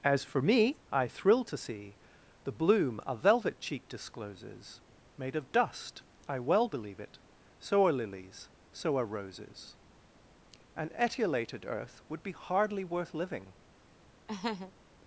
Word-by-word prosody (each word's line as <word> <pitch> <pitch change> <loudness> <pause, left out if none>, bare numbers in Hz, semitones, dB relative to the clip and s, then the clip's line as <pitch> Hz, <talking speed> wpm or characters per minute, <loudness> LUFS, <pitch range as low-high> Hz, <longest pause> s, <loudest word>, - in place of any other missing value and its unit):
"As 140 -1 +4
for 135 - -1
me, 230 - +5
I 130 -2 +3
thrill 215 - +5
to 230 - -7
see 100 -3 -10 0.5
The - - -4
bloom 160 - +3
a 130 - -3
velvet 210 - +4
cheek 140 -5 -6
discloses! 105 -5 -12 0.3
Made 130 +3 -7
of 150 -5 -4
dust! - - +1 0.3
I 135 -2 -3
well 185 - +4
believe 105 - -8
it, - - -14 0.4
So 200 -1 +5
are 175 - +5
lilies, 100 -8 -7 0.2
so - - -1
are 125 -2 +1
roses." 100 -3 -11 1.0
An 155 -1 -5
etiolated 230 - 0
earth - - -7
would 155 - -8
be 195 - -6
hardly 200 +3 0
worth 175 -1 -4
living 170 +4 -6
155 Hz, 135 wpm, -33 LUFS, -, 1.0 s, me